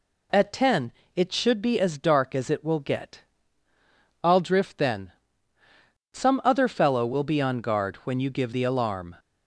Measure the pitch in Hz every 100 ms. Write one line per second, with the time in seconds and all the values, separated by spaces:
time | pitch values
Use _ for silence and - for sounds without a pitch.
0 | _ _ _ 196 196 - 262 185 120 _
1 | _ - 180 - 233 220 233 233 185 147
2 | 170 147 131 139 123 151 151 160 139 123
3 | - - _ _ _ _ _ _ _ _
4 | _ _ 170 185 170 190 190 - 139 104
5 | 95 _ _ _ _ _ _ _ _ _
6 | _ - 262 269 240 269 254 - 151 127
7 | 120 139 143 151 135 123 113 107 98 -
8 | - 127 135 131 123 127 123 131 113 95
9 | 87 90 _ _